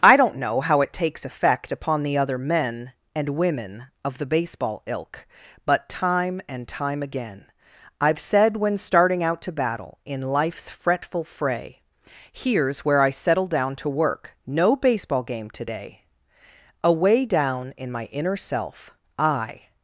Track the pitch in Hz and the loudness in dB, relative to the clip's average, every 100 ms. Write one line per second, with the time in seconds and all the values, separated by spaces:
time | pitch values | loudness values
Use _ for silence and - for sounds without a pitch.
0 | 190 269 240 - 120 120 160 147 139 - | 10 8 6 2 -2 -2 2 4 2 0
1 | 165 - - - 151 127 - 131 - 151 | -2 -2 -10 0 2 2 -2 -6 -2 0
2 | 147 143 139 127 135 165 127 117 127 _ | 0 0 0 -2 0 0 0 -4 -12 _
3 | _ 160 143 147 180 143 101 104 131 _ | _ -6 -4 0 0 0 -6 -14 -18 _
4 | - 135 135 160 170 - 120 107 - 104 | -10 -6 -2 0 0 -4 -4 -4 -6 -8
5 | - - - - - - - 143 - - | -8 -18 -20 -20 -20 -10 0 0 0 -4
6 | 185 180 180 185 - 127 123 - 143 143 | 0 0 -2 -6 -10 -10 -10 -6 -6 -4
7 | 143 135 113 98 - _ _ - - _ | -6 -8 -10 -14 -20 _ _ -20 -20 _
8 | 151 160 - 202 220 214 208 202 - 180 | 0 2 2 4 4 2 -2 0 2 4
9 | 180 180 165 170 - 156 123 113 90 - | 4 2 -2 -2 -6 -4 -4 -4 -10 -18
10 | - 135 131 139 160 - - - - 175 | -10 -6 -2 0 0 -4 -10 -2 0 0
11 | - 175 160 - 143 120 - - _ _ | -2 -6 -6 -4 -2 -2 -8 -20 _ _
12 | _ - - - 254 208 135 139 151 143 | _ -20 -20 -6 0 2 0 0 2 4
13 | 139 - - 170 190 156 131 139 151 139 | 4 2 2 2 0 -2 -2 -4 -4 0
14 | 156 - - _ - 147 185 262 262 220 | -2 -2 -12 _ -6 2 2 4 2 2
15 | - 135 120 117 110 - 113 107 101 - | -2 -4 -4 -8 -6 -8 -6 -8 -12 -18
16 | _ _ _ _ - - _ _ 170 165 | _ _ _ _ -20 -20 _ _ 2 4
17 | 185 233 247 170 139 127 127 - 127 120 | 4 4 2 0 0 -2 -8 -10 -8 -8
18 | 113 139 170 196 - 127 87 - - _ | -8 -6 -4 -2 -2 -2 -4 -10 -20 _
19 | _ - 156 135 113 - _ _ | _ -2 0 0 -4 -10 _ _